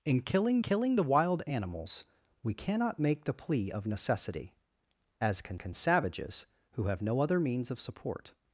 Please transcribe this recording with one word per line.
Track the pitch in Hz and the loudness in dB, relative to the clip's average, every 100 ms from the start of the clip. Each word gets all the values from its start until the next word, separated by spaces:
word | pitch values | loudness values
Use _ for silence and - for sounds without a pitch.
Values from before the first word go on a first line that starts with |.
In | - 127 | 4 2
killing | 127 190 226 247 | 2 2 4 2
killing | - 202 254 247 | 2 0 2 2
the | |
wild | 143 143 170 175 - | 4 4 4 0 0
animals | 131 92 85 80 - - _ _ _ | -2 -2 -6 -6 -10 -12 _ _ _
we | 117 | -4
cannot | 104 - 214 233 - | -2 -2 0 0 2
make | 151 147 | 2 2
the | - | -2
plea | - - 143 98 | -6 0 0 0
of | 101 104 | -2 -2
necessity, | 104 - 113 - 76 - _ _ _ _ _ _ _ | -2 0 0 0 -6 -10 _ _ _ _ _ _ _
as | 110 95 | 0 0
can | - | -4
can | 90 92 | -8 -4
savages | - 165 175 98 - - - - _ _ | 0 4 4 2 -4 -6 -8 -10 _ _
who | - | -4
have | 101 92 | -2 0
no | 104 123 | 0 0
other | 156 180 | 2 2
means | 147 123 123 | 2 -2 -4
of | 127 | -6
support. | - - 131 - - _ _ | -8 -8 -8 -8 -12 _ _